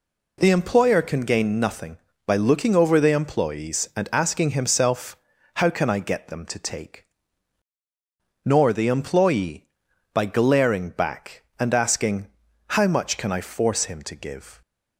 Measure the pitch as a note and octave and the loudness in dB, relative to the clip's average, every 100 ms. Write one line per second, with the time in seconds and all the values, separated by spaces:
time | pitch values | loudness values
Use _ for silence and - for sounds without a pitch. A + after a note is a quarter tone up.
0 | _ _ _ - F#3+ F3+ F3+ A#3+ B3 G3 | _ _ _ 2 4 4 4 2 4 2
1 | D#3 C#3 B2 A#2 G#2+ G#2+ A2+ - D#2+ E2+ | 0 -4 0 2 2 0 -2 -4 -14 -16
2 | _ _ - G2+ G#2+ D#3 A#3+ F#3 E3 D#3+ | _ _ 0 2 4 2 4 2 4 4
3 | D3+ D3 D3+ - D#2+ D2+ D#2+ - - - | 4 2 -2 -4 -4 -4 -6 -6 -6 -6
4 | G#2 C3+ E3 - D#3 C3+ B2 - B2 B2+ | -2 -2 -2 -2 -2 -2 -2 2 0 0
5 | - - _ _ _ - F3 E3+ C#3 G2+ | -10 -20 _ _ _ -2 0 0 0 0
6 | F#2 F2 - D#2+ E2 G#2 - D#2+ D#2 - | -2 -6 -6 -14 -12 -12 -10 -12 -14 -20
7 | _ _ _ _ _ _ _ _ _ _ | _ _ _ _ _ _ _ _ _ _
8 | _ _ _ _ B2 C#3 C3+ G#2 A2+ B2+ | _ _ _ _ 2 4 4 2 0 -2
9 | C#3+ F3+ F#3 B2 F2+ D2 _ _ _ _ | 0 2 2 0 -4 -8 _ _ _ _
10 | _ A2 G#2+ A#2+ B2 C#3 C3 G2+ F2 - | _ -4 -2 2 2 4 2 0 -4 -4
11 | E2 B1+ - - _ - B2 A#2+ A#2 - | -4 -4 -16 -20 _ -4 0 0 0 -2
12 | A2 G2+ G2+ _ _ _ _ - G3+ D3+ | -2 -4 -8 _ _ _ _ 0 2 0
13 | - - G#2+ F#2 - - A2+ G#2+ - D#2+ | -2 -6 -4 -6 -8 -2 -2 0 -6 -8
14 | D2 D#2+ D#2 C2+ - - _ _ _ | -14 -14 -12 -14 -16 -20 _ _ _